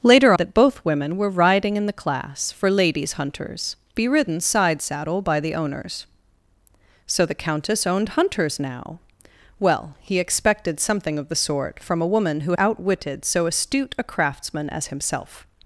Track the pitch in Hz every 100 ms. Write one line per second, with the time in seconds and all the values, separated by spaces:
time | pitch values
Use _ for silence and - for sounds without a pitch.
0 | 240 262 262 185 175 - 269 - 170 147
1 | 143 185 202 185 175 196 202 208 208 -
2 | 160 135 - 139 - - 196 196 175 151
3 | 147 - 139 - - - - - _ -
4 | 233 302 254 165 - 220 180 156 - 143
5 | 156 185 185 151 160 160 151 135 175 -
6 | - _ _ _ _ _ _ _ _ _
7 | - - 165 - - 151 151 214 185 190
8 | 214 - 381 - 156 - 135 123 - 160
9 | _ _ _ _ - _ 190 147 151 -
10 | - 185 175 - 214 208 - 151 - 208
11 | 165 151 147 156 - 143 135 - - 170
12 | 170 220 185 151 151 175 202 220 185 185
13 | 147 135 - 180 170 - - 277 262 -
14 | 240 - 147 143 - 151 151 156 - 143
15 | - 139 - - - _